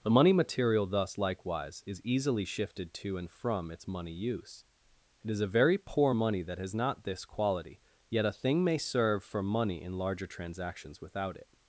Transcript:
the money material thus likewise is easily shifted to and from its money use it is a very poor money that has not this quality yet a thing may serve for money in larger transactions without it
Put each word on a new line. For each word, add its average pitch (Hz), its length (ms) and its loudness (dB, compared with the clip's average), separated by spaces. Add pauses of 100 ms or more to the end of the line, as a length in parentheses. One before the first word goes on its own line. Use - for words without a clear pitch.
the 113 60 0
money 139 240 8
material 117 540 2
thus 95 320 -2
likewise 87 680 -4
is 95 180 -8
easily 123 400 0
shifted 92 520 -6
to 98 220 -6
and 87 120 -8
from 98 400 -4
its - 180 -12
money 87 240 -6
use 98 540 -6 (580)
it 110 60 -6
is 104 120 -2
a 104 60 2
very 127 300 6
poor 143 380 2
money 110 280 2
that 87 160 -6
has 95 160 -6
not 123 300 -2
this 95 220 -6
quality 90 560 -2 (280)
yet 110 160 2
a 101 60 2
thing 147 320 0
may 165 140 2
serve 110 460 0
for 101 200 -4
money 101 400 0
in 92 140 -6
larger 92 280 -4
transactions 87 760 -10
without 92 340 -6
it - 140 -18 (180)